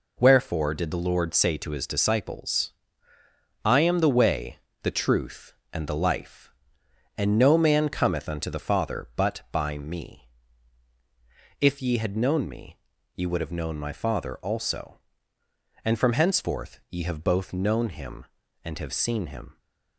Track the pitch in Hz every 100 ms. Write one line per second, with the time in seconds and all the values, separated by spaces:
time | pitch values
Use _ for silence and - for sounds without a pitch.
0 | _ - 123 135 - 82 76 76 82 87
1 | 90 90 85 - 92 78 - 73 - 73
2 | - 110 - 55 - - - _ _ _
3 | _ _ _ _ _ _ 107 127 170 175
4 | 160 123 110 65 60 - _ _ 98 -
5 | - 104 64 - - _ _ - 76 78
6 | 90 71 - - - _ _ _ _ _
7 | _ - 101 107 131 165 160 151 151 -
8 | 113 78 - 76 - 76 - 101 78 58
9 | - - 98 - - 80 73 73 73 85
10 | 65 101 _ _ _ _ _ _ _ _
11 | _ _ _ _ - _ 143 - 127 117
12 | 110 104 123 156 85 57 50 - _ _
13 | _ - 90 85 76 85 82 78 73 -
14 | 113 101 67 62 92 113 - - - -
15 | _ _ _ _ _ _ _ _ 113 113
16 | 123 117 175 - - 67 58 - _ 87
17 | 82 78 87 90 92 92 98 113 117 76
18 | 67 55 - _ _ _ 85 78 71 -
19 | - 113 80 65 - - _ _ _